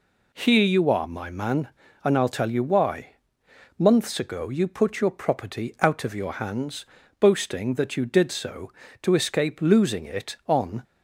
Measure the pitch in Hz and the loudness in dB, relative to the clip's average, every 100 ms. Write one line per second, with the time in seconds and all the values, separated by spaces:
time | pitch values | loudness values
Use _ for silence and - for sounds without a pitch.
0 | _ _ _ - - 233 202 185 156 101 | _ _ _ -2 4 4 4 4 2 0
1 | 80 85 87 90 107 139 135 _ _ _ | -2 -8 -10 -6 -2 -2 -4 _ _ _
2 | 143 139 127 - 113 120 131 196 131 80 | 0 2 0 0 -2 -2 0 2 0 -4
3 | - _ _ _ _ - - - 180 233 | -16 _ _ _ _ -20 -20 2 4 4
4 | - - - 90 82 139 185 - 214 - | 2 -8 -6 -6 -6 -4 -4 0 -2 0
5 | 196 - - 127 107 - 113 - 160 151 | -4 -2 -2 -2 -6 -8 -8 0 0 0
6 | 117 104 95 - 104 110 143 - - _ | -6 -6 -8 -6 -6 -6 -6 -10 -18 _
7 | _ _ 202 190 - 90 113 127 135 - | _ _ 4 4 -4 -6 -4 -2 -4 -4
8 | 120 185 175 - - 78 92 _ - - | 0 2 2 -4 -10 -12 -14 _ -20 -6
9 | - 180 - - 151 - 160 220 180 101 | 0 0 0 -2 -2 -2 4 4 4 -2
10 | 73 98 - - - 147 90 110 - _ | -6 -10 -10 -14 0 0 0 -8 -12 _